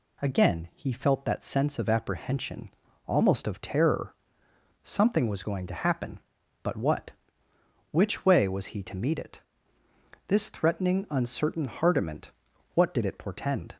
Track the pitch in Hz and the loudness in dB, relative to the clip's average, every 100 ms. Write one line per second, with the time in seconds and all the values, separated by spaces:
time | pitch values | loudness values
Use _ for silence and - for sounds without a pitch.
0 | _ _ 143 175 185 85 85 _ 135 117 | _ _ -2 4 4 2 -8 _ -6 0
1 | 143 135 - 101 - 139 143 - 107 113 | 2 2 0 -2 0 0 0 0 0 0
2 | - 87 - 139 - - - _ _ _ | 0 -6 -4 -4 -4 -10 -12 _ _ _
3 | - 107 220 135 - 95 - 147 160 - | -2 2 2 2 -2 -6 -4 2 2 2
4 | - _ _ _ _ _ _ _ - - | -4 _ _ _ _ _ _ _ -6 0
5 | 233 175 117 101 - 98 90 92 175 170 | 2 2 0 -2 -4 -6 -6 -2 -2 -2
6 | - - _ _ _ _ 107 104 127 151 | -6 -10 _ _ _ _ -6 -2 0 0
7 | - - _ _ _ _ _ _ _ 151 | -4 -20 _ _ _ _ _ _ _ 2
8 | 180 - 185 170 98 95 - 104 - 92 | 2 2 4 4 4 -2 -4 -6 -6 -4
9 | 123 165 - - _ _ _ _ _ _ | -2 -2 -6 -18 _ _ _ _ _ _
10 | _ - - 208 - - 165 170 185 190 | _ -20 0 0 0 0 0 2 0 0
11 | - 139 120 - 156 165 135 - 170 156 | 0 -2 -2 0 -2 -2 -6 0 2 2
12 | 82 76 - _ _ _ _ - 175 - | -2 -6 -14 _ _ _ _ 0 2 2
13 | 113 - - - 143 135 - | -2 -4 -10 -6 -4 -4 -6